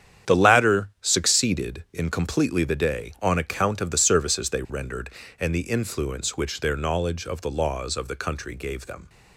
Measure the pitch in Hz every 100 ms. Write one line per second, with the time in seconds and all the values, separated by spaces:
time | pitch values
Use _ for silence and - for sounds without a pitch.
0 | - - - 92 104 117 117 101 101 _
1 | - 92 90 - 120 80 60 62 - -
2 | 82 - 85 - 151 90 - 76 80 64
3 | 53 - 98 87 78 - 98 104 87 -
4 | - 87 73 - - 67 65 69 65 62
5 | 62 - - - 85 85 - 117 110 -
6 | 71 64 - - 73 - 76 71 78 82
7 | 87 82 - 87 73 69 78 65 65 69
8 | 65 - - 76 - 62 69 67 - -
9 | - - -